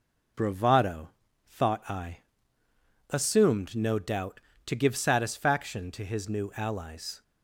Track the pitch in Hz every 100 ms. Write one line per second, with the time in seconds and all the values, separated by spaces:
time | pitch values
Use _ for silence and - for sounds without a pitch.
0 | _ _ _ - 110 92 120 131 101 82
1 | 78 _ _ _ _ - 117 107 - 95
2 | 87 85 _ _ _ _ _ _ _ _
3 | _ 143 - 214 202 107 90 113 110 110
4 | 92 101 92 - _ _ - 123 135 127
5 | - 120 113 - 147 143 - 104 90 -
6 | 95 110 98 104 101 - 110 104 82 80
7 | - - _ _